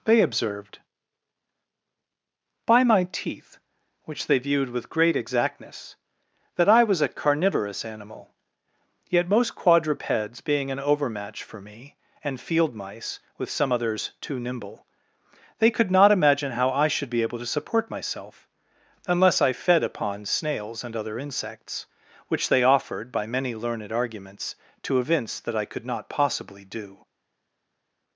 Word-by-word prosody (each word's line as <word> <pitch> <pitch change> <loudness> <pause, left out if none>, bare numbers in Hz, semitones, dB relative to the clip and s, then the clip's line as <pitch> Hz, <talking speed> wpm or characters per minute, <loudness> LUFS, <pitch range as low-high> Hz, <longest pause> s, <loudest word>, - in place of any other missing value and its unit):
They 225 0 +6
observed 105 - -2 1.9
by 240 +2 +7
my 215 -7 +4
teeth, - - -7 0.5
which 155 - -6
they 130 - +4
viewed 140 0 0
with 120 -1 -5
great 165 +1 +3
exactness, 120 -1 -3 0.6
that 175 +3 +3
I 230 +3 +9
was 200 -8 +1
a 145 - +3
carnivorous 145 - 0
animal; 110 -1 -12 0.8
yet 175 0 +2
most 230 +3 +3
quadrupeds 150 - +1
being 145 -3 -1
an 135 - -4
overmatch 125 -8 -2
for 110 - -13
me, 110 +8 -17 0.3
and 135 -4 -4
field 165 -6 +1
mice, 100 +2 -8 0.2
with - - -5
some 130 - +1
others, 115 -3 -1
too 140 -5 -5
nimble, 120 -4 -8 0.7
they 225 +1 +6
could 225 -5 +1
not 195 +2 +8
imagine 145 -7 +3
how 125 +2 +2
I 140 +4 +2
should 145 -3 -2
be 120 -1 0
able 120 +1 -3
to 120 - -7
support 225 - -1
myself, - - -7 0.6
unless 180 +1 +5
I 130 - +5
fed 175 +6 +3
upon 100 0 -4
snails 115 -4 -2
and 115 -1 -8
other 110 0 -4
insects, 140 -1 -6 0.4
which - - 0
they 130 - +4
offered, 125 -2 +2
by 105 - -2
many 125 +1 -2
learned 115 -2 -5
arguments, 110 -4 -4 0.3
to 130 -2 +1
evince 125 -2 -1
that - - -4
I - - 0
could - - -9
not - - -5
possibly 110 -8 -2
do. 100 0 -10
130 Hz, 145 wpm, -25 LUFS, 115-160 Hz, 1.9 s, I